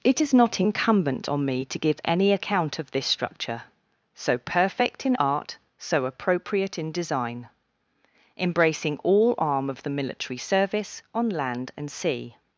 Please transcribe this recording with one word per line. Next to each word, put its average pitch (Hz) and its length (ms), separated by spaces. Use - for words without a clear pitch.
It 269 180
is 302 140
not 240 280
incumbent 190 680
on 143 180
me 131 200
to - 140
give 151 260
any 190 260
account 190 480
of 147 120
this 135 160
structure, - 560
so - 240
perfect - 720
in 254 100
art, 143 420
so 143 260
appropriate 185 760
in 160 120
design, 123 580
embracing 165 680
all 214 340
arm 139 320
of 131 140
the 147 60
military 139 460
service 196 680
on 233 140
land 131 480
and 147 140
sea. 120 460